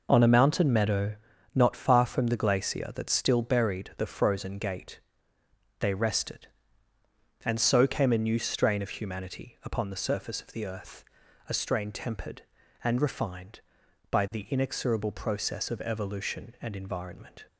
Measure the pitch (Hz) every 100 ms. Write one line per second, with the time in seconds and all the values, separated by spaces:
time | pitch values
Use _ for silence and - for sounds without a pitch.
0 | - 120 117 120 143 - 156 117 104 101
1 | 101 107 _ _ _ 131 123 - - 123
2 | 123 - 120 117 107 98 - - - -
3 | - - - 120 120 123 113 95 - -
4 | 104 - 107 98 98 98 101 92 - -
5 | _ _ _ _ _ _ _ _ 104 98
6 | 110 - - - - _ _ _ _ _
7 | _ _ _ _ 117 110 - 123 135 -
8 | 131 113 110 117 - - 117 104 101 -
9 | 101 92 92 - 123 _ - - 98 98
10 | - 98 - - - 117 98 95 - -
11 | _ _ _ _ - - - 117 104 -
12 | - 110 - - - _ _ _ 120 123
13 | 143 - 101 90 92 - _ _ _ _
14 | _ 113 101 113 - 131 135 - 131 113
15 | 107 101 - 104 - 101 - 110 113 113
16 | 101 101 - - - - 113 101 95 92
17 | 90 90 - - -